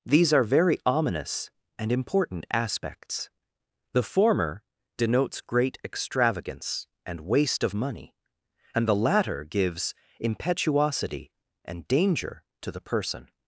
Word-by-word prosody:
These 155 +5 +6
are 135 - +7
very 165 +9 +4
ominous 125 - 0 0.3
and 110 +1 -3
important 130 - -1
aspects. 115 -2 -3 0.6
The 125 - +4
former 195 - +2 0.3
denotes 120 +3 +1
great 125 +2 0
extravagance, 115 -8 -1 0.2
and 85 -2 -7
waste 125 - +2
of 105 - 0
money, 115 +4 -5 0.6
and 115 0 +2
the 105 - +4
latter 175 - +2
gives 90 +1 -1 0.2
impetuosity, 150 +4 0 0.3
and 85 -1 -10
danger 170 +7 +1 0.2
to - - -7
the - - -9
person." - - -3
125 Hz, 115 wpm, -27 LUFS, 105-150 Hz, 0.6 s, are